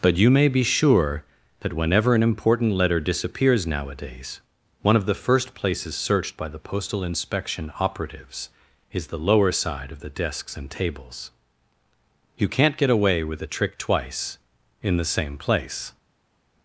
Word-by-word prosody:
But 90 -2 +4
you 110 +6 +7
may 140 +2 +7
be 130 -2 +2
sure 90 - +3 0.4
that - - -5
whenever 95 +10 +3
an 115 - +4
important 115 0 +2
letter 90 -3 +2
disappears 120 - +1
nowadays, 70 -3 -7 0.4
one 105 +2 +5
of 105 -4 +2
the 100 - +1
first 130 +4 +1
places 95 -3 -3
searched - - -1
by 80 - -6
the 80 0 -11
Postal 100 +4 -5
Inspection 80 -2 -4
operatives - - -5 0.4
is 85 -4 -5
the 85 - -7
lower 100 +3 +4
side 70 -6 -3
of - - -14
the - - -11
desks - - -5
and 70 -1 -11
tables. 70 -7 -7 1.1
You - - +1
can't 150 +2 +3
get 140 -3 +3
away 100 -8 +3
with 80 0 -7
a - - -5
trick - - -3
twice - - -2 0.4
in 90 - 0
the 85 - 0
same 75 -3 -2
place." - - -2
90 Hz, 160 wpm, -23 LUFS, 80-115 Hz, 1.1 s, you